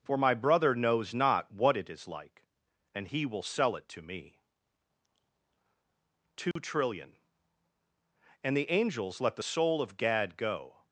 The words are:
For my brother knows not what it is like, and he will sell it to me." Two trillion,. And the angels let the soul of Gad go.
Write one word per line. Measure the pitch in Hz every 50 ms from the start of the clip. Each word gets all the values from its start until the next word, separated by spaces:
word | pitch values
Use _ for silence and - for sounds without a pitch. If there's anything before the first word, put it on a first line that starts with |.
| _
For | - 139
my | 135 135 131 123
brother | 113 117 143 160 170 160 143 123
knows | 120 120 117 117 117 110 90 107
not | 123 135 139 117 90 - _
what | 104 98 117 139 135
it | 107 87 -
is | 82 - -
like, | 90 80 76 76 - _ - _ _ _ _ _ _ _ _ _ _ _
and | 101 101
he | 87 127 156 151
will | 127 107 98 -
sell | - - - 139 123 98
it | 78 _ -
to | - 90 80
me." | 80 95 87 71 - _ _ _ _ _ _ _ _ _ _ _ _ _ _ _ _ _ _ _ _ _ _ _ _ _ _ _ _ _ _ _ _ _ _ _ _ _ _ _ _ _
Two | - - 180 - 160
trillion,. | 147 - - 151 135 123 107 82 69 64 _ _ _ _ _ _ _ _ _ _ _ _ _ _ _ _ _ _ _ _ _ _ _ - - _
And | - 135 139
the | 143 147 151
angels | 170 196 233 226 151 120 98 92 90 -
let | 127 113 -
the | -
soul | 110 - - 165 165 165 160 151
of | 131 101 -
Gad | - 117 113 113 110 101 95 -
go. | - 113 110 101 78 65 64 - _ _ _